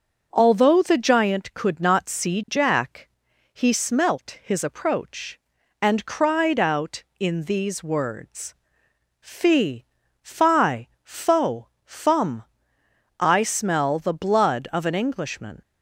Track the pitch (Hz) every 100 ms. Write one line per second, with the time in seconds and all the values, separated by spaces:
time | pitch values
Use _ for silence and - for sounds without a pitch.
0 | _ _ _ - 233 208 262 349 - 320
1 | 226 240 208 196 - - 202 160 180 185
2 | - - 180 190 220 285 277 143 123 -
3 | _ _ _ _ _ - 247 226 - 240
4 | 339 139 - - - 190 151 - 330 190
5 | - - - - _ _ _ _ 208 214
6 | - - 302 320 320 262 165 151 156 -
7 | _ _ 175 170 156 202 196 185 156 156
8 | 127 107 - - - _ _ _ _ _
9 | _ _ - - 349 311 175 120 _ _
10 | _ _ - - 320 320 175 120 123 _
11 | _ - - 330 220 117 - _ _ -
12 | 302 320 185 113 - _ _ _ _ _
13 | _ _ 165 185 220 - 202 160 139 156
14 | 180 165 190 214 196 123 135 170 160 175
15 | 254 247 147 - 107 - _ _